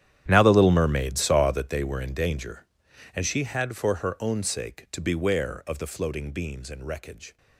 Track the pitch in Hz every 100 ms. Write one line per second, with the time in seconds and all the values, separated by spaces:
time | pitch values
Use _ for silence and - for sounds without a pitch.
0 | _ _ - 98 107 101 95 85 80 73
1 | 65 65 - 76 69 65 65 71 67 67
2 | 65 67 85 69 62 - _ _ _ _
3 | - - 92 143 139 127 127 117 107 95
4 | 95 - 110 110 98 - 58 - _ -
5 | 85 82 95 92 62 - - 76 78 -
6 | 82 73 71 73 80 65 64 69 67 76
7 | - 58 - _ _